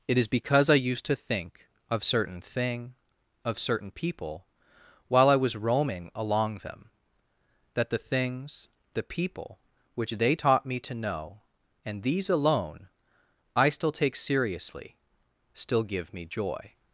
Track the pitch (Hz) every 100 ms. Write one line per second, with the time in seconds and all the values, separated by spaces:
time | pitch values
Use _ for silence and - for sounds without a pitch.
0 | - 127 117 123 - 143 147 143 123 120
1 | - 139 _ 110 87 _ _ _ _ 113
2 | - 120 104 90 - - 123 120 123 -
3 | _ _ _ _ 120 110 - 113 101 -
4 | 170 - 80 78 _ _ _ _ - _
5 | _ 127 135 139 131 110 110 127 147 90
6 | 85 110 110 107 110 104 - - - _
7 | _ _ _ _ _ _ _ - 117 113
8 | - 131 127 127 143 - - _ _ -
9 | - - 180 - - - _ _ _ -
10 | 113 104 117 160 147 131 131 127 - 120
11 | 107 82 78 104 _ _ _ _ 110 104
12 | 117 180 190 170 147 139 82 82 98 _
13 | _ _ _ _ _ - 143 - 160 -
14 | 143 - - 139 117 85 - - - _
15 | _ _ _ _ _ - - 117 107 95
16 | 82 90 82 - 98 - - _ _